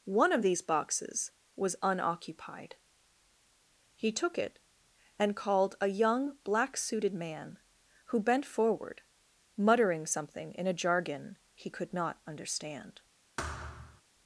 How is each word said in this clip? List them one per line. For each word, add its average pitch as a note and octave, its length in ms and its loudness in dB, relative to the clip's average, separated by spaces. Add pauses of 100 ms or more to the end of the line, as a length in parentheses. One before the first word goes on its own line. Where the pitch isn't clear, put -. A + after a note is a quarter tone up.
One A#3 260 6
of B3+ 120 4
these F#3 200 4
boxes - 720 -2 (240)
was F#3+ 260 0
unoccupied. E3+ 920 -2 (1200)
He A3 160 0
took E4+ 260 -2
it - 220 -6 (580)
and G#3 160 2
called G3 460 2
a G3 80 2
young A#3 560 2
black A3+ 320 0
suited G#3 360 -2
man D#3+ 460 -8 (480)
who A#3 140 2
bent B3 240 4
forward, - 560 0 (560)
muttering G3+ 500 4
something D3+ 460 -6
in F3+ 140 -4
a F#3 60 2
jargon E3+ 640 0 (160)
he - 160 -12
could - 240 -8
not F3 320 -4
understand. D3 760 -10 (1200)